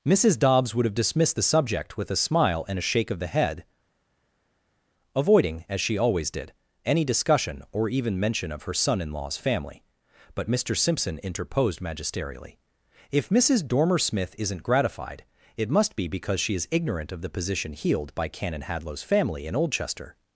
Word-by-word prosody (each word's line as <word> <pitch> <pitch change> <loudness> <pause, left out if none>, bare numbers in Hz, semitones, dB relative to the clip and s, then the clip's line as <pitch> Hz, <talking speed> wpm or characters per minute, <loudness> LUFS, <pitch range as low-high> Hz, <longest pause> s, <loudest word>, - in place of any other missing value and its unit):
Missus 195 +1 +6
Dobbs 130 -5 +4
would 120 0 +2
have 110 -3 -1
dismissed 155 +8 +2
the - - -2
subject 140 -9 +2
with - - -5
a - - -2
smile 80 -1 +2
and 95 -2 -3
a 90 - -2
shake 115 -2 +1
of 90 - -3
the 90 - -4
head, 80 - -1 1.5
avoiding, 135 - +4
as 100 -2 -2
she 110 +1 0
always 100 -10 +1
did, - - -9 0.3
any 150 +6 +3
discussion 125 -5 +1
or 110 +1 0
even 120 -7 -1
mention 105 -4 -1
of 75 -1 -9
her - - -5
son 95 - +2
in 75 -2 -7
law's 75 -1 -5
family; - - -3 0.5
but - - -5
Mister 125 +1 0
Simpson 105 - +1
interposed 95 - -2
magisterially 80 -4 -7 0.5
"If 145 +5 0
Missus 245 +1 +5
Dormer 155 +6 +2
Smith 95 - 0
isn't 100 -6 -4
gratified, - - -1 0.3
it 110 -1 -2
must 210 +1 +3
be 95 -5 -3
because 95 +2 -3
she 105 - +1
is 85 -3 -2
ignorant 125 - -2
of 90 - -8
the - - -6
position 90 -5 -4
healed 75 0 -2
by - - -3
Canon 75 -4 -6
Hadlow's 75 -2 -7
family - - 0
in 80 - -7
Oldchester." 155 -1 -2
105 Hz, 175 wpm, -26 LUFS, 85-135 Hz, 1.5 s, Missus